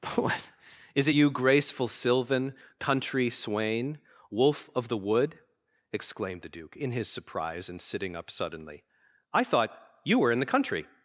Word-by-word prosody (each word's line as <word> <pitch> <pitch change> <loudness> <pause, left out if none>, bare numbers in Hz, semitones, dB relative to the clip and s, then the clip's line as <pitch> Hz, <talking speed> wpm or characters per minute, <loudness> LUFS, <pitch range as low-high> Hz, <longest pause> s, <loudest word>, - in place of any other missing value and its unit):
"What! - - -1 0.4
Is 140 +1 +3
it 155 - +5
you, 145 -1 +7
graceful 135 -1 +3
sylvan, 130 +3 +1 0.2
country 135 -2 +1
swain, 115 +6 -1 0.3
wolf 145 +3 +2
of 125 -2 -2
the 120 -1 -2
wood?" 110 +10 +1 0.5
exclaimed 90 -2 -5
the - - -13
duke, 80 -2 -16
in 140 -4 -4
his 120 -3 -2
surprise, 85 +3 -5
and 90 0 -11
sitting 95 -3 -3
up 85 - -10
suddenly. 80 -2 -6 0.5
"I - - +4
thought - - -1
you - - +5
were 120 - +5
in 120 - +1
the 140 - +1
country!" 265 +1 +1
125 Hz, 155 wpm, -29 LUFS, 100-135 Hz, 0.5 s, you